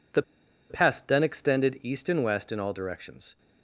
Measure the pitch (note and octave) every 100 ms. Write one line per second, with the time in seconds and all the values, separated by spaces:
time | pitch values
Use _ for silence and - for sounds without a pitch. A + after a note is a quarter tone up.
0 | _ - - _ _ _ _ - E3+ -
1 | - C#3 D#3 - - C3+ C3+ C3 A#2+ C3+
2 | - E3+ A2+ G#2 - G#2+ G2+ F#2+ F#2 F2+
3 | - - - - _ _